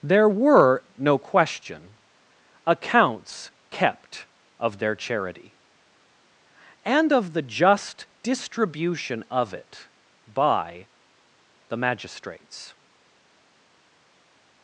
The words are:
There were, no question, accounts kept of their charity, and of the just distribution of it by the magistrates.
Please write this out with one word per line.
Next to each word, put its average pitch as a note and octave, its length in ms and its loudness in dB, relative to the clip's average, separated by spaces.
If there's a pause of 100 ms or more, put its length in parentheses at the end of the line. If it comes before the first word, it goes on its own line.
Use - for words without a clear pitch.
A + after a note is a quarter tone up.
There G3+ 260 4
were, G3 560 4 (120)
no C#3 200 2
question, G2 800 -2 (680)
accounts E3 840 0 (180)
kept - 580 -4 (300)
of A2 200 -4
their G#2+ 180 -2
charity, G2+ 600 -8 (1300)
and D4 260 2
of G#3 220 0
the E3 80 -2
just D3 640 0 (160)
distribution E3+ 1040 -6
of B2 240 -2
it - 360 -18 (360)
by G2 600 -2 (840)
the A#2 80 -6
magistrates. - 1000 -8 (1900)